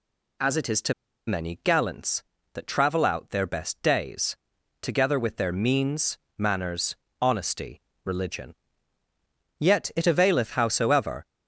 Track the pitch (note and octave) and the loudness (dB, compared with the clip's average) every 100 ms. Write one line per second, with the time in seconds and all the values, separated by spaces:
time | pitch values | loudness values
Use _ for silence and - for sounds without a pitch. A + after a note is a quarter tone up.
0 | _ _ _ _ C3+ C#3+ C3 G#2+ - - | _ _ _ _ 0 0 0 -2 -2 -4
1 | _ _ - F2+ E2 F2 - E3 G#2+ - | _ _ -4 -2 -2 -2 2 2 2 -4
2 | - - _ _ _ - - - C#3+ E3 | -6 -6 _ _ _ -12 -4 2 2 4
3 | B2+ E2 - G2+ F#2+ E2 D#2+ - D#3 B2+ | 2 0 -4 -2 -2 -2 -6 -2 2 2
4 | C#2+ G#1+ - - _ _ _ _ - A2+ | 0 -6 -6 -6 _ _ _ _ -4 0
5 | C3 C#3 A2+ - F#2 F2+ A#2 C3+ C3+ D3+ | 2 2 0 0 -2 2 2 2 0 -2
6 | - - _ - G#2 G2 F2+ E2+ - - | -4 -6 _ -4 -2 0 -2 -4 -6 -8
7 | _ _ B2+ A2 - - B1+ - _ _ | _ _ 0 0 -4 -6 -8 -12 _ _
8 | - F#2 F#2 - C2 - _ _ _ _ | -6 -4 -4 -6 -12 -18 _ _ _ _
9 | _ _ _ _ _ _ D3+ G3 - - | _ _ _ _ _ _ 2 2 0 0
10 | E3+ D#3 F#3+ D#3 A2+ - A#2 - A#2+ C#3+ | 2 4 4 4 0 0 0 2 2 2
11 | F#2+ B1+ - _ | 0 -8 -12 _